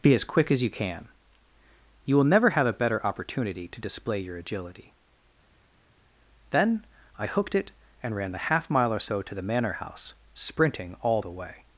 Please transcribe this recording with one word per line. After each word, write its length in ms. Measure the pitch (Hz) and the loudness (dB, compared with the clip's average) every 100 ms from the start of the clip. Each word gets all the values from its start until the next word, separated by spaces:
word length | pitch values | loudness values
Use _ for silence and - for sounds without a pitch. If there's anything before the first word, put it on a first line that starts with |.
Be 140 | 143 | 8
as 80 | 123 | 6
quick 260 | - - 151 | 4 0 2
as 120 | 135 | 2
you 60 | 120 | 0
can. 400 | - 101 85 - _ _ _ _ _ _ _ _ _ | -2 -6 -6 -14 _ _ _ _ _ _ _ _ _
You 100 | - | 2
will 80 | 139 | 4
never 280 | 139 202 226 | 6 6 6
have 140 | 156 | 4
a 80 | 127 | 0
better 320 | - 120 107 | 2 0 0
opportunity 640 | 104 - 92 - 107 90 87 | -2 -4 -8 -4 -4 -6 -10
to 140 | - | -8
display 380 | 101 - - 104 | -8 -6 -4 -4
your 160 | 92 | -4
agility.' 600 | 87 85 101 90 90 - _ _ _ _ _ _ _ _ _ _ _ _ _ _ _ - | -10 -8 -8 -8 -14 -20 _ _ _ _ _ _ _ _ _ _ _ _ _ _ _ -2
"Then 340 | 147 208 226 - - - - | 2 2 0 -4 -20 -20 -8
I 100 | 104 | -2
hooked 280 | - 202 | -2 0
it 160 | 196 - - _ _ | -2 -2 -16 _ _
and 140 | 120 101 | -6 -2
ran 160 | 95 | -4
the 180 | 90 - | -4 0
half 180 | 160 - | 0 2
mile 240 | 139 120 | 2 2
or 60 | 107 | 0
so 240 | - 101 | -2 -4
to 120 | - | -4
the 80 | 98 | -6
Manor 360 | 95 120 113 - | -2 0 -2 -4
House, 360 | 85 - - - - | -8 -4 -6 -6 -16
sprinting 600 | - - - 156 - 87 | -8 -6 2 2 2 -10
all 280 | 92 120 113 | -4 0 0
the 100 | 90 | 0
way. 360 | 90 90 - _ | -10 -12 -14 _